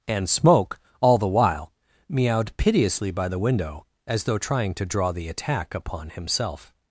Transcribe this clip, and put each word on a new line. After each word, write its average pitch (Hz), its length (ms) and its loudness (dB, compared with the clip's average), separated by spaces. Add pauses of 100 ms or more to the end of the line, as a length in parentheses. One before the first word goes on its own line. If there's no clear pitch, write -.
And 98 220 -2
Smoke 147 500 4 (220)
all 123 160 6
the 104 100 0
while 92 440 2 (380)
meowed 117 480 0
piteously 107 540 2
by 90 160 -2
the 92 120 -4
window 92 460 -2 (200)
as 113 200 -4
though 110 120 0
trying 107 380 -2
to 101 100 -4
draw 92 260 0
the 82 180 -6
attack 95 440 -4
upon 82 360 -8
himself. 85 640 -6 (160)